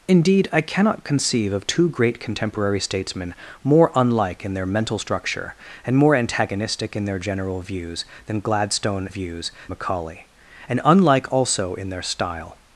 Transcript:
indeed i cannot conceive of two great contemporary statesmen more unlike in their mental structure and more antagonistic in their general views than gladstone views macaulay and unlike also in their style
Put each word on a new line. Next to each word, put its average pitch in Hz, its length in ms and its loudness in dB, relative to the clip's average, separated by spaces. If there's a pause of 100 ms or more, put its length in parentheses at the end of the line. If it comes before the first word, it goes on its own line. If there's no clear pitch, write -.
indeed 190 440 6
i 160 100 2
cannot - 420 0
conceive 117 500 0
of 98 120 -2
two 170 240 2
great 120 300 2
contemporary 101 600 -2
statesmen 92 540 -6 (300)
more 160 320 6
unlike 113 480 2
in 98 100 -4
their 95 120 -2
mental 107 340 0
structure - 580 -6 (300)
and 123 120 0
more 147 180 6
antagonistic 110 840 -2
in 104 80 -4
their 98 140 -4
general 95 420 -4
views 87 440 -8 (220)
than 107 140 -4
gladstone 101 720 -2
views 90 440 -8 (180)
macaulay 87 580 -6 (400)
and 123 160 -2
unlike 151 480 4
also 107 440 0
in 95 140 -8
their 90 120 -8
style 87 560 -6 (180)